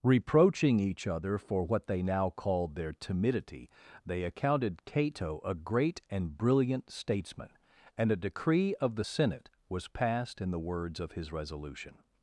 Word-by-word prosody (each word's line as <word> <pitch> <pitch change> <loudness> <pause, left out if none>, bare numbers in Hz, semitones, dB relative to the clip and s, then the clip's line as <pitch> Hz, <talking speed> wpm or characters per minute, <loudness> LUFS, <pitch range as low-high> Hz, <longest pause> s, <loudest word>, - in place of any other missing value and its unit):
Reproaching 135 - +6
each 100 -3 -2
other 95 +5 -1
for 95 -2 -2
what 110 +3 0
they 95 -3 -1
now 95 0 +1
called 90 -2 -1
their 80 0 -5
timidity, 95 - -2 0.3
they 90 0 -4
accounted 115 - 0
Cato 145 - -2
a 95 - -1
great 120 - 0
and 90 -6 -4
brilliant 130 - +3
statesman, 100 -1 -5 0.5
and 110 0 +2
a - - +4
decree 165 - +1
of 130 -5 -1
the 105 - -1
Senate 105 - 0 0.2
was 90 -1 -6
passed 120 0 -1
in 95 -3 -3
the 85 - -3
words 85 0 -5
of 85 -2 -7
his 80 -2 -9
resolution. 75 -2 -9
95 Hz, 155 wpm, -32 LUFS, 85-120 Hz, 0.5 s, Reproaching